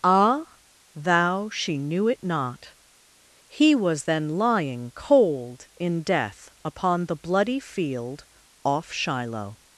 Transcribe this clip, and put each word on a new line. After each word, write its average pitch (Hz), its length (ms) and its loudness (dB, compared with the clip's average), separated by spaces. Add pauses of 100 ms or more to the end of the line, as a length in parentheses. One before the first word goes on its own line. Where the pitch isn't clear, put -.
Ah, 208 540 4 (380)
thou 175 540 2
she - 280 -6
knew 160 300 -2
it 247 160 -2
not, 147 520 -6 (720)
he 302 280 4
was 175 300 0
then 156 260 -2
lying 156 680 -2
cold 143 720 2 (100)
in 170 260 -2
death 147 480 -2 (140)
upon 175 400 -2
the 165 100 -4
bloody 202 440 -2
field 135 680 -6 (400)
off 143 260 -2
Shiloh. 113 680 -6 (180)